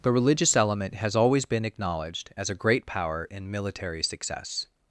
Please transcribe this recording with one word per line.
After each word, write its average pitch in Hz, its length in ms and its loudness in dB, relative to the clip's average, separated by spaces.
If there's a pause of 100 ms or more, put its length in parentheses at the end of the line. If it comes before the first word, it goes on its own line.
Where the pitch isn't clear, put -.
The 127 80 2
religious 127 440 4
element 104 400 2
has 107 200 -2
always 127 300 4
been 113 180 -2
acknowledged 87 720 -6
as 98 140 -6
a 101 60 -4
great 113 320 2
power 82 380 -4
in 98 260 -10
military 95 500 -4
success. - 640 -6 (240)